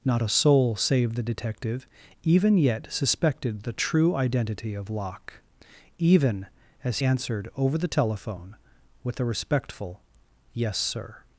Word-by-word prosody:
Not 120 -3 +1
a 115 - -1
soul 130 -2 +5
save 120 0 +2
the 120 - -2
detective, 115 +2 -5 0.4
even 185 +5 +5
yet, 130 -9 +2
suspected 130 -5 0
the 120 - -6
true 160 +7 +2
identity 115 -4 -2
of 100 0 -8
Locke, 100 -4 -7 0.7
even 135 - +4 0.4
as 125 -3 -2
answered 120 -5 -1
over 135 +2 +1
the 175 +2 -1
telephone 110 - -3 0.5
with 125 -3 -6
a 125 - 0
respectful, 110 - -3 0.5
"Yes, 115 -5 -2
sir." - - -3
120 Hz, 130 wpm, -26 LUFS, 110-135 Hz, 0.7 s, soul